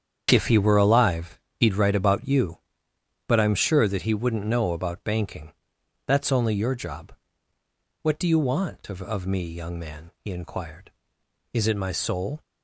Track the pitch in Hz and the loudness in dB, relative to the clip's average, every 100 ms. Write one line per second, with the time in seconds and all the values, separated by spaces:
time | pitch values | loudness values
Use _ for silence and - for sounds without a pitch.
0 | _ _ - 117 - 110 104 104 101 117 | _ _ 2 2 4 4 6 4 6 6
1 | 107 85 85 - _ _ 113 95 101 98 | 4 0 -8 -16 _ _ 0 4 2 2
2 | 98 101 - 139 87 80 _ _ _ _ | 2 2 0 0 0 -6 _ _ _ _
3 | _ _ - 117 107 101 - 151 107 95 | _ _ 0 2 2 0 2 2 2 0
4 | 113 107 120 113 104 120 98 85 87 87 | -2 0 0 -2 -2 0 0 -2 -4 -6
5 | - 110 107 82 76 _ _ _ _ _ | -4 -2 -2 -6 -14 _ _ _ _ _
6 | - 139 - 131 117 104 117 127 82 73 | -2 -2 0 0 0 0 -2 -4 -8 -10
7 | 82 - _ _ _ _ _ _ _ _ | -14 -20 _ _ _ _ _ _ _ _
8 | 156 151 175 160 135 147 175 101 - 92 | -4 -2 0 2 2 -2 -4 -8 -12 -10
9 | 95 104 92 95 85 82 85 85 80 76 | -4 -4 -2 -2 -2 -6 -6 -6 -8 -10
10 | 82 _ 104 90 85 95 80 76 - _ | -16 _ -8 -8 -6 -8 -8 -14 -20 _
11 | _ _ _ _ _ 120 107 104 95 87 | _ _ _ _ _ -2 0 0 -2 -4
12 | - 92 98 151 _ _ | -4 -4 -4 -8 _ _